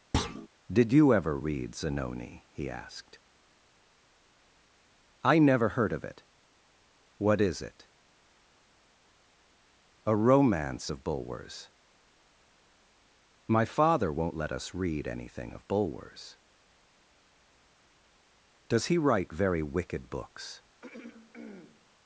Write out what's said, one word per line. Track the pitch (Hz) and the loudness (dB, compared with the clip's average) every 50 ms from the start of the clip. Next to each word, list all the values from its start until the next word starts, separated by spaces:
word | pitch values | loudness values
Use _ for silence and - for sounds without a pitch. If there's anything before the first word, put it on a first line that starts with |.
| _ _ - - - - - - - - _ _ _ - | _ _ 0 0 0 -2 -10 -14 -16 -18 _ _ _ 2
"Did | 92 117 120 110 123 | 4 4 6 8 8
you | 151 156 139 | 8 8 8
ever | 117 98 80 82 73 | 6 6 4 0 -2
read | 67 67 78 73 67 62 58 58 | -2 -2 -2 -2 -2 -4 -6 -8
Zanoni?" | - - 78 71 69 67 60 62 60 60 67 - - _ _ | -6 -4 -2 -2 -2 -4 -4 -6 -8 -10 -12 -16 -20 _ _
he | _ - 73 65 | _ -8 -8 -6
asked. | 62 60 - - - - - _ - - _ _ _ _ _ _ _ _ _ _ _ _ _ _ _ _ _ _ _ _ _ _ _ _ _ _ _ _ _ _ _ _ _ _ _ _ _ _ _ _ - | -6 -10 -12 -14 -18 -18 -18 _ -20 -20 _ _ _ _ _ _ _ _ _ _ _ _ _ _ _ _ _ _ _ _ _ _ _ _ _ _ _ _ _ _ _ _ _ _ _ _ _ _ _ _ 2
"I | 123 151 165 | 4 6 8
never | 151 139 127 120 117 104 | 8 6 6 4 2 0
heard | - 127 110 92 | 2 0 0 0
of | 80 71 - | -2 -4 -8
it. | 50 - - _ _ _ _ _ _ _ _ _ _ _ _ _ _ _ _ _ _ _ _ | -12 -14 -16 _ _ _ _ _ _ _ _ _ _ _ _ _ _ _ _ _ _ _ _
What | 101 104 104 95 | 2 2 4 4
is | 107 92 76 - | 2 0 0 -4
it?" | - 55 - - - _ _ _ _ _ _ _ _ _ _ _ _ _ _ _ _ _ _ _ _ _ _ _ _ _ _ _ _ _ _ _ _ _ _ _ _ _ _ _ _ _ _ _ _ | -10 -12 -14 -18 -20 _ _ _ _ _ _ _ _ _ _ _ _ _ _ _ _ _ _ _ _ _ _ _ _ _ _ _ _ _ _ _ _ _ _ _ _ _ _ _ _ _ _ _ _
"A | 107 110 | 0 0
romance | 104 107 123 135 139 139 123 101 80 73 67 65 62 - - | 4 6 6 6 6 6 4 2 0 -2 -4 -6 -8 -8 -8
of | 78 67 | -10 -6
Bulwer's." | - 85 78 65 60 62 62 52 50 - - - - - _ _ _ _ _ _ _ _ _ _ _ _ _ _ _ _ _ _ _ _ _ _ _ _ _ _ _ _ _ _ _ _ _ _ _ | -6 -6 -6 -6 -6 -8 -10 -12 -12 -16 -18 -18 -18 -20 _ _ _ _ _ _ _ _ _ _ _ _ _ _ _ _ _ _ _ _ _ _ _ _ _ _ _ _ _ _ _ _ _ _ _
"My | - 113 113 113 | -2 0 0 0
father | 107 - - 151 165 165 143 107 82 | -2 0 0 2 2 2 0 0 -2
won't | 73 76 82 85 - | -2 -2 -4 -4 -4
let | 78 78 73 | -6 -6 -6
us | 64 67 - - - | -6 -8 -10 -10 -6
read | 87 95 87 78 73 64 | -4 -4 -2 -4 -4 -6
anything | 62 60 60 60 60 - - 60 58 | -8 -8 -10 -12 -14 -14 -12 -12 -12
of | - - - - | -14 -18 -8 -4
Bulwer's. | 98 104 104 82 64 50 - - - - - - - _ _ _ _ _ _ _ _ _ _ _ _ _ _ _ _ _ _ _ _ _ _ _ _ _ _ _ _ _ _ _ _ _ _ _ _ _ _ _ _ _ _ _ _ _ _ _ | -2 -2 -2 -4 -6 -10 -16 -18 -20 -20 -20 -20 -20 _ _ _ _ _ _ _ _ _ _ _ _ _ _ _ _ _ _ _ _ _ _ _ _ _ _ _ _ _ _ _ _ _ _ _ _ _ _ _ _ _ _ _ _ _ _ _
Does | 117 113 - | 0 0 2
he | - 170 175 | 0 0 0
write | 151 143 120 101 85 - | 2 2 0 0 -2 -6
very | 80 80 98 95 90 82 | -2 0 0 0 2 0
wicked | 78 71 69 90 85 - - 69 65 - | -2 -2 -4 -4 -4 -4 -8 -10 -10 -8
books?" | 73 65 58 - _ - - - - - _ _ _ _ - - - - 240 233 - - - _ - 233 233 220 196 180 156 120 113 _ _ _ _ _ _ | -10 -10 -10 -12 _ -16 -16 -16 -16 -20 _ _ _ _ -20 -20 -18 -18 -18 -18 -20 -20 -20 _ -20 -20 -18 -18 -18 -20 -20 -20 _ _ _ _ _ _ _